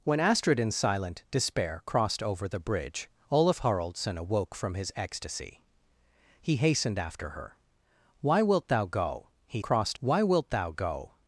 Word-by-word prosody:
When 150 0 +2
Astrid 170 - +5
in 110 -2 +1
silent 95 -4 -1
despair - - -1
crossed - - +1
over 100 -2 -3
the 105 +1 -5
bridge, 85 - -4 0.2
Olaf 160 +5 +5
Haraldsson 90 -4 -1
awoke 95 +4 -2
from 100 -3 -4
his 95 -1 -4
ecstasy. - - -7 0.8
He 160 - +1
hastened 135 -8 +3
after 80 -5 -6
her.' - - -12 0.7
Why 155 +9 +5
wilt 200 -5 +3
thou 110 -7 +2
go?' - - -3 0.2
he - - -5
crossed.' - - +1
Why 165 - +3
wilt 180 -7 +3
thou 85 - -1
go 80 - -5
110 Hz, 155 wpm, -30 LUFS, 95-155 Hz, 0.8 s, Astrid